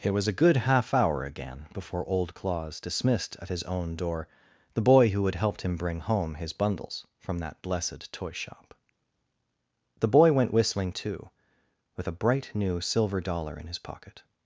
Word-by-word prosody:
It 100 - +2
was 100 +1 0
a 105 - +1
good 165 - +6
half 130 -1 +3
hour 75 -5 +3
again 70 +1 -10
before 90 -2 -6
Old 95 -3 -1
Claus 85 -5 -5
dismissed - - -1
at - - -12
his 90 -2 -3
own 85 -2 -4
door 85 -1 -4 0.5
the - - 0
boy 125 0 +8
who 100 0 0
had 95 - -1
helped 105 +3 -1
him 90 -2 -2
bring 85 -1 -4
home 90 -4 -1
his 80 +1 -7
bundles 100 -3 -3
from 90 - -5
that 80 -3 -8
blessed 90 -2 -4
toy - - -7
shop. - - -10 1.3
The 110 - +2
boy 155 +7 +8
went 130 -5 +2
whistling, 100 -4 +2
too, - - -7 0.7
with - - -8
a - - -1
bright 120 +10 0
new 95 -4 -1
silver 100 +1 +1
dollar 85 -4 -5
in 75 +2 -13
his 85 +1 -5
pocket. - - -15
90 Hz, 185 wpm, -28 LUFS, 85-110 Hz, 1.3 s, boy